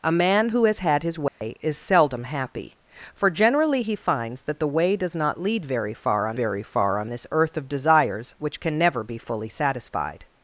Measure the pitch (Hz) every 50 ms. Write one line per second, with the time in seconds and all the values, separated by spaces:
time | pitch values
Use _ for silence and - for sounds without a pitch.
0 | - 165 165 170 175 185 196 208 220 233 220 240 226 214 214 - 185 170 147 147
1 | 160 170 160 160 143 139 _ _ 110 113 - _ - 156 147 - - - 190 175
2 | 156 139 127 120 120 120 151 139 131 - _ 113 76 62 - _ _ _ - -
3 | - - - - 202 190 165 175 214 233 262 294 311 311 285 254 220 208 214 -
4 | - 180 156 123 117 113 123 - - - 147 _ 156 147 139 160 170 185 202 185
5 | 185 175 - 165 156 151 - - 175 202 226 220 165 131 131 117 107 104 110 -
6 | - 127 107 104 101 110 113 123 120 107 98 101 110 - - 120 101 98 95 104
7 | 107 110 120 120 - - - 156 160 156 - 156 139 131 147 139 131 160 160 156
8 | 139 110 95 107 120 - - _ 151 147 - - - 165 151 156 170 175 147 123
9 | 107 104 117 113 - - 117 110 110 110 - - 147 139 127 120 - - - 95
10 | 73 73 76 92 - _ _ _